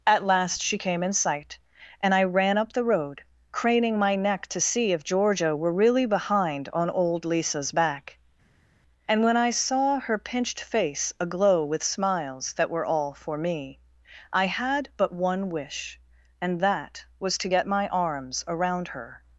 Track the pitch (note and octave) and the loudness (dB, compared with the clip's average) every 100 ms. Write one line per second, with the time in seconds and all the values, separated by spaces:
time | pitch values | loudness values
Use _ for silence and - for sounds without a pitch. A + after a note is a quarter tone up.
0 | - G#3+ G3 F#3 F3+ - - G#3 F#3 F3 | 4 4 4 2 2 -2 -2 -2 -2 -2
1 | F3+ G3+ F#3 D3 - - _ _ - - | 0 0 0 -2 -8 -20 _ _ -20 -2
2 | G3 F#3+ F#3+ F#3 F#3+ G3+ A3 B3+ A#3 F#3+ | 2 4 4 2 2 2 0 -2 2 2
3 | C#3+ C#3+ - _ _ - A#3 A#3+ A#3 G#3+ | 0 -10 -20 _ _ -2 2 2 2 2
4 | G3+ G3 G3 F#3+ - F#3 - A#3+ A3+ E3+ | 2 2 0 -2 -4 -4 -2 0 0 0
5 | - F#3 G#3 F#3+ D#3+ D3+ E3+ F3 A3+ B3 | 0 2 2 2 0 0 0 4 4 4
6 | B3+ G3 - G3+ F3 C#3+ C3+ E3 E3+ - | 2 0 2 0 2 -4 -4 -2 0 0
7 | F3 E3+ E3 E3 D#3+ D3+ C#3 D#3+ D#3+ C#3+ | 0 0 0 0 0 -4 -2 0 0 -2
8 | - - _ _ _ _ _ _ _ _ | -14 -20 _ _ _ _ _ _ _ _
9 | - G#3+ A3+ A#3 A#3+ A#3 - C4 C#4 C#4 | 0 2 4 4 2 0 0 0 2 0
10 | - G#3+ - B3 A#3+ - - A3+ E3 C#3+ | -2 -4 -2 -4 -4 -6 -4 -2 -2 -2
11 | - - F3 F3 G3+ F3 D3 D3+ - - | -8 -4 -6 2 4 4 2 -2 -4 -2
12 | G3 F#3 C#3 C3 C3 - E3 E3 C#3 D#3+ | 0 0 -4 -8 -8 -2 -2 0 0 -2
13 | C#3+ C#3+ - D3+ E3+ D#3+ C3+ - _ _ | -2 -8 -8 -4 -4 -4 -8 -16 _ _
14 | _ - - F#3 F#3+ F#3 B3+ C#4 C4+ - | _ -20 -4 0 0 -2 -2 -2 -4 -2
15 | F#3+ F3 F#3 F#3 F#3+ E3 C3+ - - - | -2 0 -2 0 -2 -4 -6 -10 -12 -16
16 | _ _ _ _ F3+ F3 F#3+ F3 C#3+ - | _ _ _ _ -4 0 0 0 -6 -16
17 | - _ F#3+ - F#3+ F#3 G3 G3+ G3+ F#3 | -20 _ -6 -4 0 0 2 -2 0 -2
18 | F3 C#3+ C3 C3 - E3 F3+ F3+ E3+ C#3 | -2 -4 -8 -10 -6 -2 -2 -2 -6 -10
19 | A#2+ - _ | -14 -18 _